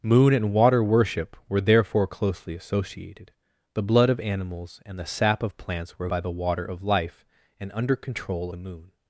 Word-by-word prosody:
Moon 125 Hz, +5 st, +6 dB
and 110 Hz, -6 st, +1 dB
water 120 Hz, +3 st, +5 dB
worship 105 Hz, -6 st, +1 dB
were 100 Hz, 0 st, 0 dB
therefore 105 Hz, -1 st, +4 dB
closely 95 Hz, -4 st, -5 dB
associated; 95 Hz, +2 st, -7 dB, 0.4 s
the 110 Hz, -, -2 dB
blood 120 Hz, +4 st, +5 dB
of 130 Hz, -2 st, +1 dB
animals 90 Hz, -5 st, -7 dB
and 95 Hz, -3 st, -13 dB
the 85 Hz, -, -9 dB
sap 105 Hz, +7 st, +1 dB
of 110 Hz, -5 st, -5 dB
plants 85 Hz, -1 st, -8 dB
were 90 Hz, -, -5 dB
by 90 Hz, -1 st, -1 dB
the 90 Hz, 0 st, -6 dB
water 90 Hz, 0 st, -3 dB
of 90 Hz, 0 st, -10 dB
life 100 Hz, -5 st, -2 dB, 0.3 s
and 100 Hz, 0 st, -9 dB
under 125 Hz, +5 st, 0 dB
control 95 Hz, -9 st, -7 dB
the 85 Hz, -, -11 dB
moon. 90 Hz, -1 st, -14 dB
100 Hz, 185 wpm, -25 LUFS, 90-110 Hz, 0.4 s, Moon